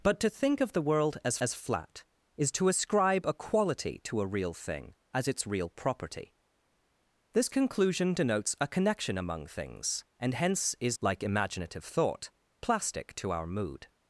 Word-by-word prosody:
But 200 +1 +4
to 220 - +5
think 275 +6 +1
of 265 - +1
the 180 - +2
world 150 0 +2
as 125 -1 +2
as 125 -1 +1
flat - - -5 0.3
is 145 -2 +3
to 190 0 +4
ascribe 190 0 +4
a 155 - +2
quality 205 - 0
to 110 -3 -2
a 100 - 0
real 95 -3 -2
thing - - -8 0.2
as 130 +1 0
its 130 - 0
real 95 -4 -2
property. - - -5 1.0
This 235 +2 +4
conclusion 190 -9 +2
denotes 105 - +2
a 140 - +2
connection 190 - +1
among 85 -5 -5
things - - -3
and 125 +1 0
hence 180 +6 +2
is 120 -1 0
like 95 -2 0
imaginative 100 -4 -2
thought, - - 0 0.3
plastic - - -1
to 100 - -4
our 85 -2 -2
mood. 95 +2 -6
140 Hz, 165 wpm, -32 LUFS, -, 1.0 s, to